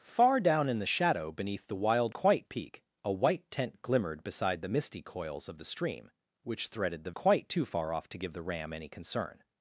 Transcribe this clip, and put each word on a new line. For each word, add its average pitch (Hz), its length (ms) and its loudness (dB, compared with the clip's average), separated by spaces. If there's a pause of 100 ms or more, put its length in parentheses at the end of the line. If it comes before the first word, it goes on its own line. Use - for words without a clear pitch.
Far 254 360 4
down 156 280 4
in 117 120 2
the 98 80 0
shadow 90 440 2
beneath 98 360 -6
the 104 80 -4
wild 113 400 2
quite 185 360 2
peak - 400 -10 (220)
a 101 80 0
white 139 380 0
tent - 320 -4
glimmered 87 400 0
beside 92 400 -2
the 95 120 -4
misty 123 300 -2
coils 78 460 -8
of 82 100 -12
the 78 80 -12
stream 73 460 -6 (320)
which 113 240 -6
threaded 85 340 -2
the 87 100 -4
quite 190 360 4
too 160 160 0
far 82 300 -2
off 78 140 -4
to - 100 -12
give 87 140 -4
the 85 100 -8
ram 80 300 -4
any 80 160 -10
concern. - 560 -6 (160)